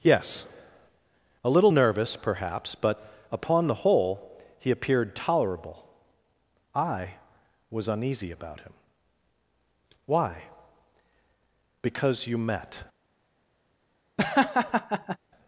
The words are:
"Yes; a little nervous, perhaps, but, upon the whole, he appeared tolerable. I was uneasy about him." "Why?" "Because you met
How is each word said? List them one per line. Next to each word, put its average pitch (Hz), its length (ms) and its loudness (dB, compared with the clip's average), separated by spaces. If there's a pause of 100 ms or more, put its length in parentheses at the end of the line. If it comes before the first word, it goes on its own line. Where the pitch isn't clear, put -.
"Yes; - 460 2 (960)
a 123 60 2
little 185 220 6
nervous, 117 460 4
perhaps, 95 600 -6
but, - 580 -4
upon 165 340 0
the 120 140 -2
whole, 98 520 0 (240)
he 131 140 -2
appeared 120 440 0
tolerable. 101 760 -2 (840)
I 107 420 -4 (540)
was 110 200 -4
uneasy 113 420 -4
about 80 300 -14
him." - 120 -20 (1300)
"Why?" 131 380 -2 (1400)
"Because 127 460 -2
you 117 100 -2
met 113 460 -6 (2750)